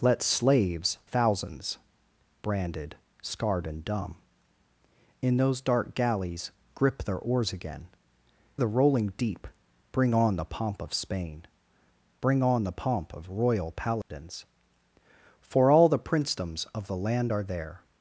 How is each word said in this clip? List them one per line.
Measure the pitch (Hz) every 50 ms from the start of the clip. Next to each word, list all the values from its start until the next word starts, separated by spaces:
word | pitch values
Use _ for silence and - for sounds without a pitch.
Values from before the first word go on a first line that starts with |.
| 123
Let | 127 120 - -
slaves, | - - - 120 131 143 131 101 90 85 82 87 - - - _
thousands, | _ - 123 120 113 104 92 - 78 78 - - - - - _ _ _ _ _ _ _ _ _ _ _ _
branded, | - 104 104 98 92 87 80 82 73 78 - _ _ _ _ _
scarred | - - - - 117 107 98 90 82
and | 80 78 80 80
dumb, | - 104 101 92 82 80 - _ _ _ _ _ _ _ _ _ _ _ _ _ _ _ _ _ _ _ _
In | - 127 123
those | 123 135 135 131 127
dark | _ - 123 120 - - -
galleys | - 120 120 113 98 95 90 85 82 - - _ _ _ _ _
grip | - 135 135 135 - -
their | - 95
oars | - - 117 123 127 113 -
again, | - 87 - 80 71 71 82 - _ _ _ _ _ _ _ _ _ _ _ _ _
The | - 127
rolling | 107 104 127 135 147 139 123 107 101 -
deep | - 123 110 90 - - - _ _ _ _ _ _ _ _ -
bring | 131 131 123 117
on | 113 113 110 98
the | 82 78
pomp | - - - 113 107 98 -
of | 85 87 -
Spain; | - - _ 101 95 87 80 78 76 - - _ _ _ _ _ _ _ _ _ _ _ _ _ _
Bring | - 131 135 135 131
on | 127 127 117 104
the | 92 92
pomp | - - 127 123 98 78 - -
of | 78 82 92
royal | 95 104 117 123 117 101 82 82
paladins | 80 - - 117 117 110 101 _ 82 71 78 87 - - - _ _ _ _ _ _ _ _ _ _ _ _ _ _ _ _ - _ _
(For | _ _ - 135 127 135
all | 147 160 170
the | 160 151 127
princedoms | - - 165 156 147 - - - 92 85 82 82 - - -
of | 113 98
the | - 98
land | 90 95 107 117 123 123 117
are | 110 104 101
there!) | 95 92 85 80 78 82 - _ _ _ _